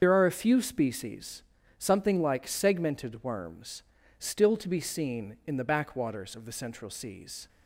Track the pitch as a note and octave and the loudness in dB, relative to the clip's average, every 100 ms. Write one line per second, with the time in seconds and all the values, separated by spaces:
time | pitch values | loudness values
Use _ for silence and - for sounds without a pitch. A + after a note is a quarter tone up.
0 | F3+ F#3+ F#3 - A3 B3+ - - C3+ A2+ | 6 6 6 4 4 4 2 2 0 0
1 | A#2 G2+ - - _ _ _ _ - G3 | -8 -10 -14 -16 _ _ _ _ 2 4
2 | G#3 F#3+ D#3 C3 - - G3 F#3+ E3 C#3 | 4 2 2 0 -4 2 2 4 0 -2
3 | B2 A2 B2+ G#2+ E2+ E2+ - - _ _ | -8 -8 -6 -4 -6 -12 -14 -16 _ _
4 | _ _ - - G#3 A3 F3+ F3 - - | _ _ -8 4 4 4 0 -2 -2 -4
5 | D3 A#2+ G2+ A2+ - C3+ B2 D3+ D3 C3 | -4 -4 -8 -12 -6 -4 0 0 -2 -4
6 | A#2 G#2+ F2+ A2+ A2+ - A#2+ A2+ G#2+ - | -6 -6 -10 -14 -12 -10 -10 -10 -12 -10
7 | A#2+ F#2 - - - _ | -12 -12 -14 -16 -16 _